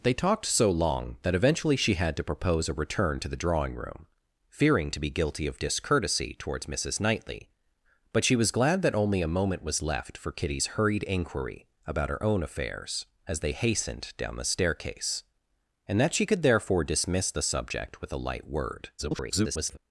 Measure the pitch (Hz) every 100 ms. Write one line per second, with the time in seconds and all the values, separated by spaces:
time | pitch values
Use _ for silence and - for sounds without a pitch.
0 | 123 131 180 214 - - 107 82 82 65
1 | 62 60 92 90 123 165 160 139 - 85
2 | 85 76 82 78 92 82 80 73 76 -
3 | 90 69 69 67 87 82 67 60 - -
4 | - _ _ _ _ - 147 120 73 69
5 | 73 69 78 - 73 - 69 - - 143
6 | 92 - 64 - - 67 - 69 69 -
7 | 107 110 - 55 - _ _ _ _ _
8 | _ 113 - 123 110 113 131 190 165 107
9 | 104 98 80 87 98 90 80 - 76 67
10 | - - - - 80 69 - - 107 104
11 | - 95 85 69 64 50 _ _ - 76
12 | 69 71 107 104 78 - 62 50 - -
13 | - _ - 78 76 69 120 104 - 57
14 | - - 57 58 64 - 87 76 - -
15 | - - _ _ _ _ _ _ - -
16 | 151 - 214 95 139 113 - 90 76 76
17 | - 90 - 76 - 67 58 58 52 -
18 | - 69 64 64 - 73 64 - - -
19 | - - 62 - 107 80 - - _